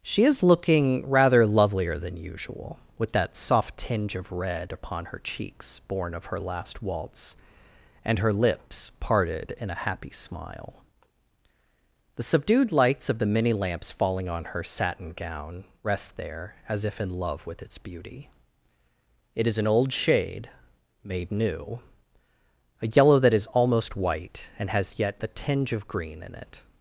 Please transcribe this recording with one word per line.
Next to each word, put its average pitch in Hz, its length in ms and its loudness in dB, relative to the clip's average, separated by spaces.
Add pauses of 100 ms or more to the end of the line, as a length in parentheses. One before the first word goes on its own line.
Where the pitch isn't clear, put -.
She - 200 2
is 285 180 4
looking 156 680 4
rather 131 360 6
lovelier 104 540 2
than 87 180 -8
usual, - 640 -12 (180)
with 113 140 -4
that - 240 0
soft - 420 2
tinge 107 380 -4
of - 160 -8
red 90 400 -6
upon - 340 -8
her - 140 -12
cheeks - 600 -8
born 90 340 -6
of 82 120 -10
her 90 140 -6
last 90 420 -8
waltz, 90 540 -6 (680)
and 110 160 0
her 107 140 2
lips - 680 0
parted 87 600 -2
in 110 100 -6
a 85 60 -6
happy - 340 -6
smile. - 720 -10 (1300)
The 123 80 -4
subdued 208 480 4
lights 139 380 2
of 113 100 0
the 113 60 0
many 113 280 2
lamps 92 380 -2
falling 95 360 -2
on 85 180 -6
her 85 180 -8
satin 87 500 -4
gown 82 520 -10 (180)
rest - 340 -4
there 80 380 -10 (120)
as 107 160 -2
if 107 160 -4
in 95 200 -4
love 85 280 -6
with 82 140 -12
its - 160 -12
beauty. 95 520 -14 (1080)
It 113 120 0
is 107 100 0
an 107 100 0
old 123 260 4
shade 98 560 0 (540)
made 92 300 -6
new, 107 500 -2 (1000)
a 110 60 -4
yellow 139 320 8
that 123 160 6
is 104 140 2
almost 123 480 2
white, 87 520 -4 (100)
and 98 120 -4
has 101 280 -2
yet 101 220 -2
the 110 80 -6
tinge 139 460 -2
of 104 140 -4
green 82 360 -8
in 85 120 -14
it. - 280 -18 (180)